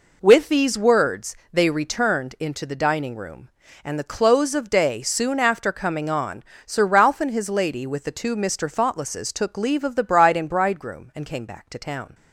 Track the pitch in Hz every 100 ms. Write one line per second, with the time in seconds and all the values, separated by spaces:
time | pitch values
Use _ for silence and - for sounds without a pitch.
0 | _ _ 190 277 - 294 269 214 220 226
1 | 139 98 - - _ 170 170 151 151 -
2 | 233 160 127 - 156 143 143 139 151 156
3 | 139 113 90 73 123 _ _ - 143 151
4 | 143 - 226 254 285 285 220 196 151 110
5 | - - 247 269 233 226 202 - 185 156
6 | 151 156 120 98 - - - - 196 196
7 | 233 285 285 226 202 196 175 120 131 139
8 | - - 233 220 196 - 156 - 247 -
9 | 139 87 - - 202 - 233 294 277 247
10 | 214 175 170 170 160 180 190 190 - 76
11 | 117 - 147 143 113 92 _ 123 - 139
12 | 98 90 _